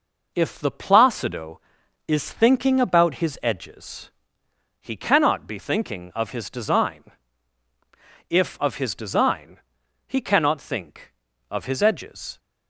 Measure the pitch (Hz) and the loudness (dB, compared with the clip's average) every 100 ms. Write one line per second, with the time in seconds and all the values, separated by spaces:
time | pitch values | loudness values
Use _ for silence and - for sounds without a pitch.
0 | _ _ _ 175 165 - 147 - - 196 | _ _ _ -2 -2 0 -4 -4 4 6
1 | 254 - 110 85 80 82 _ _ _ _ | 6 2 -6 -6 -10 -14 _ _ _ _
2 | - 151 - - 233 262 269 262 220 170 | -2 -2 -2 2 4 4 2 2 4 4
3 | 170 135 160 - 120 95 - - - - | 4 0 -4 -2 -2 -2 -8 -18 -16 -16
4 | - _ _ _ _ _ _ _ - 110 | -18 _ _ _ _ _ _ _ -12 -10
5 | - 285 311 98 87 104 - 175 208 92 | 2 4 4 0 -4 -10 -2 -2 -2 -8
6 | 90 113 110 123 104 123 113 190 147 78 | -8 -6 -4 -6 -8 -8 0 0 0 -6
7 | - _ _ _ _ _ _ _ _ _ | -20 _ _ _ _ _ _ _ _ _
8 | - - _ 170 180 - 143 - 123 - | -20 -20 _ 0 0 0 -2 0 -6 -4
9 | 104 165 254 85 73 87 _ _ _ _ | -4 0 0 -2 -10 -20 _ _ _ _
10 | _ 262 - 196 147 151 - 120 82 - | _ -6 0 2 2 -2 -4 -6 -6 -20
11 | - _ _ _ _ 101 123 131 208 165 | -20 _ _ _ _ -6 -4 2 2 0
12 | - - - - _ _ | -12 -14 -16 -16 _ _